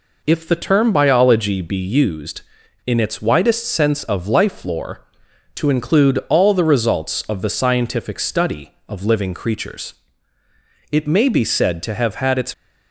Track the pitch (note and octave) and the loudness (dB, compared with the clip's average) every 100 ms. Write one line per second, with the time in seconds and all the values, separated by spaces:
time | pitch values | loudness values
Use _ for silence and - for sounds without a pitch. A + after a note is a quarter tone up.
0 | _ _ - D#3+ - E3+ - G3 A#3 E3 | _ _ -2 -2 0 -4 2 2 4 2
1 | C#3+ B2+ B2+ A2+ G#2 F#2+ E2+ F#2+ F#2 B2+ | 4 6 6 4 2 -2 -2 -4 0 0
2 | A#2 D#2 D2 - - _ _ _ - A#2 | 0 -2 -10 -14 -20 _ _ _ -2 0
3 | A2 - A2 C#3 A3 A3 - - D3+ C#3+ | 0 -2 0 2 2 0 -4 0 0 0
4 | - G2 F2+ C3 G3+ - F#2 E2 - - | -2 -4 0 2 0 -2 -6 -6 -6 -12
5 | _ _ _ _ _ - C#3+ C3 A2+ D#3 | _ _ _ _ _ -4 0 0 2 4
6 | C#3 C3 - D#3+ G3+ F#3+ D#3+ C#3 A2+ E2+ | 4 2 0 2 4 2 2 2 2 -2
7 | D#2+ - - G2+ G2+ - B2+ B2 A#2+ A#2+ | -4 -8 -6 -4 -4 -2 0 0 -2 -4
8 | - G2+ - F3 E3+ D#2 C#2+ _ - F#2+ | -6 -8 -4 -2 -2 -6 -12 _ -12 -4
9 | G2+ A2 F#2+ F2 A2+ A2 - - - _ | 0 0 0 -4 -4 -4 -6 -12 -16 _
10 | _ _ _ _ _ _ _ _ _ D3 | _ _ _ _ _ _ _ _ _ -2
11 | D3+ F3 C4 F#3+ A2 - G#2 E2+ - G#2 | 2 2 2 0 0 0 0 -2 -6 -4
12 | A#2 - C3 C3 B2 - _ _ _ | -4 -2 -2 -2 -4 -12 _ _ _